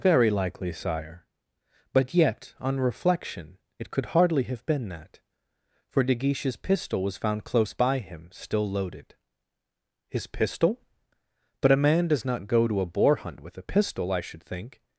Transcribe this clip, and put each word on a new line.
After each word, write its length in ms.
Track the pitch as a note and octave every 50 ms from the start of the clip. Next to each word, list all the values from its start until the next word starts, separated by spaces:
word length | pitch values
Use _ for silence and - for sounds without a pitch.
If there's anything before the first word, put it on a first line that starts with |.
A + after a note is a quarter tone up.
"Very 300 | - F#3+ E3+ C3 A#2+ A2
likely, 420 | G#2 G2 F#2+ F#2 - - F#2 F2+ E2+
sire. 540 | - - F#2+ E2 D#2+ D#2 D#2 E2 F2 _ _ _ _ _ _ _ _ _ _ _ _ _ _ -
But 220 | C3 B2+ B2+ -
yet, 400 | F3 D#3+ B2+ G#2+ _ - - _ _
on 200 | A#2+ C3 C#3 C3+
reflection, 800 | C3 B2 A#2 - - F3+ F3+ - - - - F2+ D#2+ D#2 F2+ _ _ _ _
it 140 | _ A2+ -
could 160 | - - A#2+
hardly 360 | - - E3 F3+ E3+ E3+ C#3+ A#2+
have 220 | G2 B2+ A2+ _
been 240 | - D3+ C#3 A#2+ G2
that, 300 | F2 D#2+ D#2 - - _ _ _ _ _ _ _ _ _ _ _ _ _ _
for 160 | _ _ C#3 B2
De 120 | B2+ C3
Guiche's 400 | A#2+ C3+ C#3 C#3 - - C3+ B2
pistol 480 | - - - G3 F#3+ - - - F#2+ F#2+
was 140 | G2 -
found 260 | - - G#2+ G#2+ G#2+ -
close 300 | - - A#2 A2 - -
by 240 | - A#2+ C3 C#3
him 320 | C3+ G2+ - F2 D#2+ E2 F2
still 340 | - - - - - G#2+ G#2+ G2+
loaded." 460 | G2 G2 F#2+ F2+ E2 E2 - _ - _ _ _ _ _ _ _ _ _ _ _ _ _ _ _ _ _ _
"His 180 | _ - A2+ -
pistol? 540 | - - - - - - - - F3+ A#3+ _ _ _ _ _ _ _ _ _ _ _ _ _ _ _ _ _
But 120 | - C3
a 40 | C3+
man 320 | C#3 C#3+ D3 D#3 E3+ F3
does 160 | E3 D#3 B2 -
not 240 | C3 B2 G2 F#2+
go 180 | G2 A#2+ A#2 A#2
to 140 | A2+ G#2+ G2
a 60 | F#2+
boar 300 | F2 - G2+ A2 C#3 D3+
hunt 260 | - - F#2+ D2 C2+
with 160 | C#2+ E2+ _
a 40 | F#2+
pistol, 480 | - - - - G3+ - - - F2+ F#2
I 120 | F#2+ F2+
should 200 | E2+ - - D#2+
think." 380 | _ _ F#2 F2+ G2+ C3 - _ _ _ _